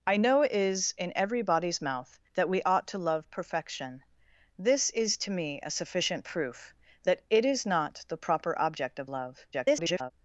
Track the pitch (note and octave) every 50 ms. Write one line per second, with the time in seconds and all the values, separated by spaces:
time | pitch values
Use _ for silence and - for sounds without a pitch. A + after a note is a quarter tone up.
0 | _ F#3 G3+ G#3 G#3+ B3 C4+ C#4+ D4 - - G#3 G3 F#3+ F#3+ F#3+ - - - -
1 | F3+ F3 - - G3 G3+ B3 A#3+ A3+ F#3 E3 E3 F3 F3 E3+ - D#3 C#3+ C3 B2+
2 | - - - _ _ _ _ - F3+ D#3+ F#3 F#3+ - F3+ F#3 F#3+ - - - G3
3 | E3+ E3 D#3+ D#3+ D#3 _ - - F3 - - D#3+ - - - - C#3 C3 B2+ C3+
4 | _ _ _ _ - - - _ - _ _ - F#3 A#3 C#4 C4+ - - - A3+
5 | A3+ G#3+ - - - G3+ G3 F3+ D#3+ D3 C#3+ C#3 - D#3 - - E3 - - F3+
6 | E3 - F#3 C#3+ - - - F3+ D3 B2 A#2+ - - - _ _ _ - - _
7 | _ F3+ F#3 - _ _ A3 A3 A3+ C4+ C#4 B3 - G#3 F#3 E3 D3+ C#3+ - -
8 | - - E3+ D#3+ - - E3 D#3 - F3 - - D3 D#3+ D#3+ - C#3 B2+ _ -
9 | C#3 C3+ C#3 C3 B2+ B2+ C3 - - _ - C3+ B2+ - D4 E3+ E3+ D#3 F3 F#3
10 | C3 B2+ _ _